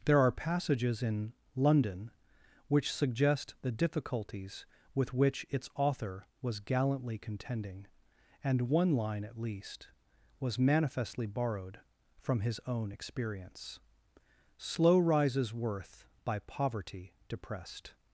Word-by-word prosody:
There 145 Hz, -2 st, +8 dB
are 130 Hz, -2 st, +7 dB
passages 130 Hz, -, 0 dB
in" 110 Hz, -1 st, -2 dB, 0.2 s
London" 130 Hz, -8 st, +4 dB, 0.6 s
which 145 Hz, 0 st, +3 dB
suggest 145 Hz, +1 st, +2 dB
the 130 Hz, -, -1 dB
difficulties 110 Hz, -, -3 dB, 0.3 s
with 135 Hz, -2 st, +1 dB
which 135 Hz, +1 st, +3 dB
its 135 Hz, -2 st, -3 dB
author 120 Hz, -9 st, -1 dB, 0.2 s
was 120 Hz, -5 st, -3 dB
gallantly 130 Hz, 0 st, 0 dB
contending, 105 Hz, -2 st, -7 dB, 0.6 s
and 130 Hz, -2 st, +2 dB
one 160 Hz, +6 st, +4 dB
line 110 Hz, -3 st, -2 dB
at 115 Hz, +2 st, -11 dB
least 110 Hz, -4 st, -7 dB, 0.5 s
was 125 Hz, -6 st, -2 dB
manifestly 130 Hz, -4 st, +2 dB
borrowed 105 Hz, -4 st, -4 dB, 0.4 s
from 130 Hz, -3 st, 0 dB
his 110 Hz, +1 st, -2 dB
own 115 Hz, -5 st, -3 dB
experience:« 105 Hz, -4 st, -7 dB, 0.8 s
Slow 170 Hz, +2 st, +6 dB
rises 145 Hz, -8 st, +4 dB
worth 110 Hz, -6 st, -6 dB, 0.2 s
by 105 Hz, -, -1 dB
poverty 95 Hz, -8 st, -4 dB, 0.2 s
depressed." -, -, -9 dB
120 Hz, 110 wpm, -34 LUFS, 105-140 Hz, 0.8 s, There